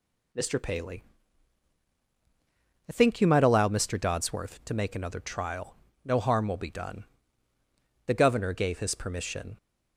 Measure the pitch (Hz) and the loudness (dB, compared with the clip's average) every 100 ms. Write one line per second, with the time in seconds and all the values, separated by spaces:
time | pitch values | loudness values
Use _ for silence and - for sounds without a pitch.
0 | _ _ _ 123 - 139 - 85 87 92 | _ _ _ -6 -4 -4 -4 -6 -6 -12
1 | - _ _ _ _ _ _ _ _ _ | -16 _ _ _ _ _ _ _ _ _
2 | _ _ _ _ _ _ _ _ - - | _ _ _ _ _ _ _ _ -16 4
3 | 240 - 180 147 131 113 104 104 - 101 | 4 6 6 8 8 6 4 0 -2 -2
4 | 95 85 - 101 92 - - 113 101 95 | -2 -2 -4 -6 -10 -14 -8 -4 -4 -4
5 | 87 92 - - 87 90 - _ _ _ | -8 -8 -8 -6 -6 -6 -12 _ _ _
6 | 131 127 107 113 104 90 80 90 95 - | -2 0 2 2 0 -4 -6 -8 -10 -12
7 | - _ _ _ _ _ _ _ _ _ | -18 _ _ _ _ _ _ _ _ _
8 | - 117 139 117 95 90 95 87 98 - | -4 4 4 4 -2 -2 -2 -2 -6 -4
9 | 98 87 - - 90 - _ _ _ | -6 -6 -6 -10 -12 -16 _ _ _